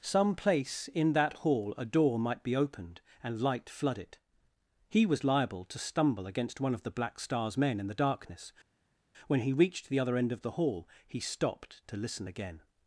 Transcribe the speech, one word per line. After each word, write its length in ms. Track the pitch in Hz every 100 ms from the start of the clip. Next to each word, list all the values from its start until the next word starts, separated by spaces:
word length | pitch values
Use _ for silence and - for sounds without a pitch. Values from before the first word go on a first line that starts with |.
Some 300 | - 196 202
place 540 | 185 202 160 131 - -
in 260 | 170 156
that 200 | 151 147
hall 420 | - 160 127 104 -
a 80 |
door 320 | 120 160 151 117
might 240 | 117 120
be 140 | 123
opened, 460 | 127 143 - 85 85 _ -
and 180 | 120 113
light 300 | 135 123 -
flood 300 | - 143 110
it. 180 | 87 - _ _ _ _ _ _ _
He 160 | 214
was 180 | 220 139
liable 400 | 135 139 120 92
to 120 | 92 -
stumble 480 | - - 151 110
against 340 | 92 95 120 -
one 140 | 135
of 80 | 117
the 100 | 113
Black 280 | - 117 -
Star's 360 | - 123 110
men 240 | 131 143 107
in 80 | 98
the 60 |
darkness. 580 | 107 143 127 - 85 - _ _ _ _ _ _ - -
When 140 | 139
he 120 | 120
reached 360 | 135 185 - -
the 120 | 135
other 160 | 127 123
end 160 | 120
of 100 | 117
the 100 | 117
hall 360 | - 160 92 - - _
he 120 | 123
stopped 680 | - - 139 - - - -
to 80 | 101
listen 320 | 113 - 95
again. 340 | 92 95 80 _ _